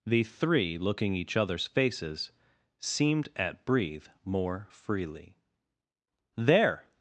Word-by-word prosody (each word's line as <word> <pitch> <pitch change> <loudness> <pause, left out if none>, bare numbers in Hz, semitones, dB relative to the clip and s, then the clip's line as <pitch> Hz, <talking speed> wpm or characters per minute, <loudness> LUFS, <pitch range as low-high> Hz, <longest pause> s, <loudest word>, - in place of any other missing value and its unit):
The 115 +1 +4
three 115 - +1
looking 100 +2 -1
each 90 +3 -3
other's 95 -6 +1
faces, 85 -13 -1 0.5
seemed 150 0 +1
at - - -3
breathe 85 - 0 0.2
more 95 +1 -3
freely. 90 -6 -7 1.0
"There!" 115 - +5
100 Hz, 105 wpm, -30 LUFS, 90-115 Hz, 1.0 s, There